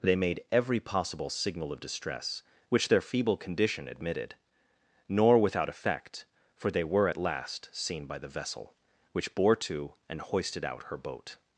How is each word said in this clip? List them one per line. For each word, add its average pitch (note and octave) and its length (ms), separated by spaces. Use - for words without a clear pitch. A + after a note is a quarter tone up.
They F#2 120
made F2+ 260
every A#2+ 280
possible E2+ 500
signal E2+ 420
of C2 80
distress - 640
which - 180
their G2+ 140
feeble A2+ 360
condition F2+ 500
admitted, C#2 480
nor A2 300
without F#2+ 320
effect, - 560
for G#2 160
they E2+ 140
were F#2+ 240
at F2 100
last D#2 560
seen D#2 320
by C#2 140
the C#2 80
vessel, C2+ 480
which - 220
bore G2+ 220
to D2 400
and D#2+ 140
hoisted F2+ 420
out C2 200
her - 140
boat. - 400